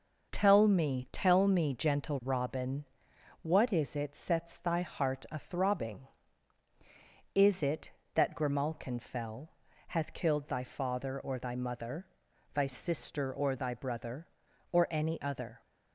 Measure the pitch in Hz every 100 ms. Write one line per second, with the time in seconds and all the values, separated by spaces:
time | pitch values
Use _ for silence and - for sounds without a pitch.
0 | _ _ _ - 202 202 214 190 151 131
1 | 127 - 190 180 202 185 151 131 151 143
2 | - 143 120 131 127 131 127 139 147 _
3 | _ _ - - 160 185 240 170 143 147
4 | 143 - - 165 - - 175 170 180 -
5 | 135 135 - 156 - 175 190 190 113 107
6 | 131 _ _ _ _ _ _ _ - -
7 | - - _ 196 202 190 139 156 - -
8 | _ - 143 - 147 143 147 156 - 120
9 | - 123 113 110 156 _ _ _ - 170
10 | 156 - 165 147 143 131 127 - 131 127
11 | 135 135 139 131 127 123 123 123 117 151
12 | - _ _ _ _ - 139 - - 165
13 | - - 135 127 143 131 127 120 131 117
14 | 117 135 - _ _ _ _ 175 170 156
15 | 156 - 143 135 113 117 _ _ _